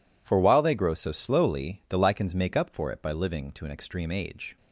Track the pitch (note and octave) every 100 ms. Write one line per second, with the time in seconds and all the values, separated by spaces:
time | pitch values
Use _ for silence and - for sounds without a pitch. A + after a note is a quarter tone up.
0 | _ _ - G2 F#2+ C3+ D#3 B2+ F2 D#2+
1 | - D#2 - C#3+ D3 C#2 C#2+ F#2+ _ F#2
2 | G2 G2+ G2 F#2 F#2 D3 F3+ - D2 A1
3 | D#2 D#2 F#2 D#2+ C#2 - D2+ C#2+ - F#2
4 | E2 F#2+ E2+ - - - _